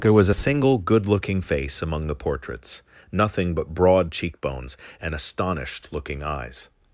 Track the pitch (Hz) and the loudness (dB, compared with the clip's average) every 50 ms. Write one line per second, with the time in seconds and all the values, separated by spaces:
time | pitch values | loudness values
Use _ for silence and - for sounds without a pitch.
0 | - 110 107 107 98 95 101 - - 139 143 143 131 135 135 117 90 87 113 113 | 4 6 6 6 6 6 4 4 4 4 2 4 4 4 4 2 2 2 2 2
1 | 95 101 104 98 - - 98 92 90 - - 69 69 71 - - 82 80 80 76 | 4 2 0 0 0 -2 -4 -4 -2 -2 -2 -2 0 -2 -2 -2 -2 -2 -4 -4
2 | 78 76 71 65 - 76 69 67 - - 58 60 - - - - _ _ _ - | -4 -6 -6 -4 -4 -4 -4 -4 -8 -12 -12 -8 -6 -6 -6 -6 _ _ _ -20
3 | _ _ - 92 107 107 - - 90 87 85 80 - 76 80 85 90 92 92 95 | _ _ -2 -2 -2 0 0 -2 -2 -2 -2 -4 -6 -6 0 4 6 6 6 6
4 | 90 80 - - - 85 - _ - 69 67 64 64 58 - _ - - - _ | 4 0 -4 -6 -6 -6 -8 _ -8 -8 -8 -8 -10 -12 -14 _ -16 -20 -20 _
5 | - 80 80 78 - - - - 98 92 90 76 62 - - - - - 80 73 | -10 -8 -2 2 2 2 2 0 -4 -4 -4 -6 -6 -8 -10 -10 -12 -8 -10 -10
6 | 69 - 73 69 73 76 73 69 60 58 - - - _ _ _ _ _ | -8 -8 -10 -8 -6 -8 -6 -8 -8 -12 -14 -16 -16 _ _ _ _ _